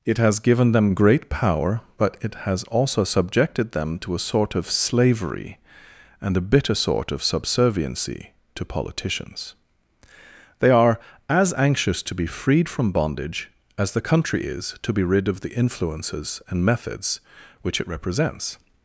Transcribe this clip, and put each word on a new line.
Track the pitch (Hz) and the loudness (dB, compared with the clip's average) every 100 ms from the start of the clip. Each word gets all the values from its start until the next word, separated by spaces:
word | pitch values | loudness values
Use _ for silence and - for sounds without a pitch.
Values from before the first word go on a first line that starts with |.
It | - 110 | -2 2
has | 113 104 | 2 4
given | 120 120 123 | 2 4 4
them | 113 104 | 4 4
great | 92 104 143 - | 6 6 6 0
power, | - 113 78 80 113 - _ | -2 0 0 0 -2 -8 _
but | 104 - | -2 -2
it | 110 - | -10 -6
has | - 92 | -4 -4
also | - 117 135 - | -2 0 0 0
subjected | 95 104 87 113 156 - 110 | 2 0 2 2 2 0 -2
them | - 76 85 | -2 -4 -6
to | - | -4
a | 87 | -4
sort | - 110 104 | 0 0 0
of | 92 82 | -2 -2
slavery | - - 120 127 110 85 50 - - _ - - - - _ | -2 0 2 4 2 -4 -6 -10 -16 _ -20 -20 -20 -20 _
and | 101 | -2
a | 92 92 | -2 4
bitter | 139 - | 2 4
sort | 107 - 58 - | -2 0 0 -2
of | 69 | -4
subserviency | - 80 - - 123 98 69 - - 50 - _ _ | -2 -2 -2 2 2 2 -4 -4 -6 -8 -14 _ _
to | - | -12
politicians. | - - - - 95 - - - - - _ _ _ _ - - - - - _ | -6 -6 -6 -6 -6 -6 -8 -12 -14 -18 _ _ _ _ -20 -20 -20 -20 -20 _
They | 123 | 4
are | 123 117 110 - - - | 6 6 4 -6 -20 0
as | 160 190 | 2 2
anxious | 131 139 139 - 87 | 2 0 2 0 -2
to | - | -4
be | 92 82 | -4 -4
freed | - - 151 165 | -2 2 2 2
from | - 113 | 0 0
bondage | 87 78 69 73 - - _ _ - | 2 0 -2 -6 -8 -12 _ _ -4
as | 101 | -2
the | 117 | -2
country | - 160 - 85 | 2 0 2 -4
is | 71 64 - - | -4 -8 -10 -8
to | - | -2
be | 101 | 0
rid | 90 98 98 | 2 2 0
of | 92 | -4
the | 90 | -6
influences | 120 123 - 85 78 - 76 73 - - | -2 -2 0 -4 -4 -8 -8 -8 -12 -6
and | 90 | 0
methods | 92 120 - - - - _ - - _ | 0 0 -4 -8 -8 -8 _ -20 -20 _
which | 92 - | -6 -4
it | - | -6
represents. | 82 92 95 156 - - - _ _ | -6 -4 -2 -2 -4 -12 -12 _ _